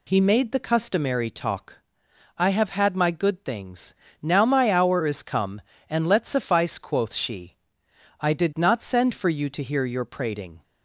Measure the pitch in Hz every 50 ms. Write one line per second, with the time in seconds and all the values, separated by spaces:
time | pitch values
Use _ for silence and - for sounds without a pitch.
0 | _ - 185 190 190 190 214 247 269 220 - 262 - - 240 233 - - - 165
1 | 147 135 127 123 117 113 _ - - 117 101 95 _ - - _ _ _ _ _
2 | _ _ _ _ _ _ _ - 175 196 185 208 220 196 - 196 202 202 180 185
3 | 180 175 170 151 - 196 202 - _ - 120 104 95 92 92 - - - _ _
4 | _ - _ _ - 156 175 196 220 247 269 269 254 226 190 175 185 180 180 180
5 | 160 151 143 - - - - 120 104 95 101 104 - _ _ _ _ _ 156 160
6 | 160 165 196 226 - - - 277 - - 180 165 170 170 - - - - 156 131
7 | 113 110 - - - - 113 92 87 90 _ _ _ _ _ _ _ _ _ _
8 | - _ _ _ - 151 156 - 180 160 147 - 170 180 233 233 - - - 240
9 | 254 254 - - - 180 160 143 143 143 - - 135 113 147 143 131 127 120 127
10 | 120 _ - - 135 113 104 101 95 87 80 78 _ _ _ _